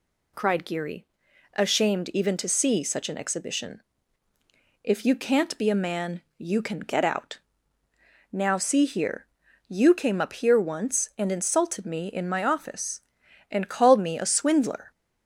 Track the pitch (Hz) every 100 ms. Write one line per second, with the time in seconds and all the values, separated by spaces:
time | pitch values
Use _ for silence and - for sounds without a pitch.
0 | _ _ _ - 196 175 175 160 151 -
1 | _ _ _ _ _ - 196 - 214 190
2 | 175 190 196 185 185 - 277 202 143 131
3 | - 139 - 170 - - 85 - _ _
4 | _ _ _ _ _ _ _ _ - 208
5 | 247 262 - 269 339 - 214 202 180 175
6 | 175 175 _ _ 165 214 220 196 - -
7 | 165 - _ - _ _ _ _ _ _
8 | _ _ _ 190 196 190 - 277 285 190
9 | 147 - _ _ _ _ _ 185 285 349
10 | 262 190 156 - 233 240 165 156 247 -
11 | - - 196 185 - 320 330 - 165 160
12 | 180 - 180 185 220 311 - - - -
13 | _ _ _ - _ 202 185 - 247 254
14 | 170 156 - - 294 311 208 - - _
15 | _ _